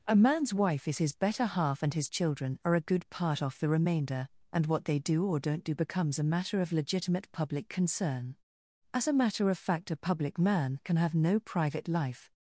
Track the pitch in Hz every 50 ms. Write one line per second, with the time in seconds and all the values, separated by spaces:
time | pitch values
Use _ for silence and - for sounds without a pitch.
0 | _ - 220 202 214 254 302 330 302 247 202 196 202 185 156 139 - 160 143 -
1 | 165 147 - _ 196 202 214 - 247 202 - 185 165 143 139 - - 147 139 160
2 | 147 - - - 180 160 143 - 135 131 131 - _ 170 170 170 160 - 185 175
3 | - _ - - 180 165 147 - 147 135 - - 160 147 156 165 165 175 170 160
4 | 143 131 135 131 131 - - - - _ - 160 156 156 160 - - - 147 143
5 | 143 - 160 160 185 202 175 143 139 151 147 160 - - 151 - 165 - - 185
6 | 170 147 139 156 147 151 160 175 185 - - 196 180 165 175 160 143 - - 185
7 | - - 180 185 - _ - - 156 143 143 143 - _ - 185 180 165 - -
8 | 175 151 131 123 123 127 143 _ _ _ _ _ _ _ _ _ _ _ - 254
9 | - 311 285 269 254 220 - - 208 190 185 - - - 175 160 190 - 165 -
10 | - 175 180 156 147 143 - - 175 202 208 175 139 131 135 139 _ - 175 165
11 | 170 160 160 160 156 170 196 220 - - - 180 156 147 139 156 - 170 165 170
12 | 147 127 123 - - - _ _ _ _